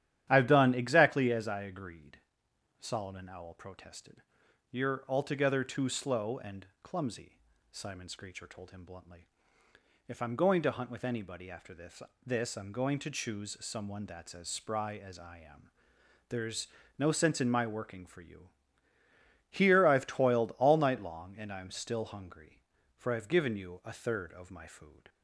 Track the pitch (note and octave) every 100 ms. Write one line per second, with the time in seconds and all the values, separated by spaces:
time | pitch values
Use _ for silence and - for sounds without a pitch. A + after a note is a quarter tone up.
0 | _ _ _ C3+ B2 C#3+ C3 B2+ A#2+ D#3+
1 | D3 C#3+ B2 A#2 A2 G2+ G2+ F#2+ F#2+ E2
2 | C#2+ - _ _ _ _ _ _ - A#2
3 | G2 G2 F#2 F#2 E2+ E2 G2 F#2 F2 -
4 | - - _ _ _ _ _ B2 C3+ C3
5 | - C3+ C#3+ C#3 C#3 C3+ B2 - C3 -
6 | C#3 A#2+ G#2 C3 G#2 G2 - _ - F3+
7 | C3+ - E2 _ _ _ _ - G#2 F#2
8 | F2+ - G2 - F#2 - F2+ F#2+ F2 F2+
9 | F2 F2 E2+ _ _ _ _ _ _ _
10 | - A#2+ A#2+ A#2+ F#3 F#3 D3 A#2+ B2 A#2
11 | B2 A#2+ F#2+ F2 F#2 F2 - F#2 F2 -
12 | A#2+ _ B2 A#2+ B2 - G2 A#2 C3 C#3+
13 | D3+ C#3 - G#2 G#2 - - A2+ G2+ G#2
14 | G2 E2+ - F2 E2+ - - A2 G#2+ G#2
15 | G2 F2 E2+ E2+ D#2 D2 - _ _ _
16 | _ _ _ A#2+ A2+ A2 - - - -
17 | D3 D#3 E3 - B2 A#2+ A#2 G#2+ G#2 F#2+
18 | F2+ - E2 F2+ F2+ _ _ _ _ _
19 | _ _ _ _ _ - G3 F#3 E3+ C3+
20 | - - C3 A#2+ A2+ - C3 D#3+ C#3 B2
21 | F#2+ E2 F2+ G2+ G#2+ F#2+ F#2 - - A#2
22 | G#2+ G2+ F2+ D#2+ D2+ _ _ _ _ _
23 | B2+ A#2 G#2+ F3 C#3 G2+ F#2 F2+ A2+ -
24 | B2 A2 E2+ F2+ F#2 F2 D#2+ - D2+ C#2
25 | - _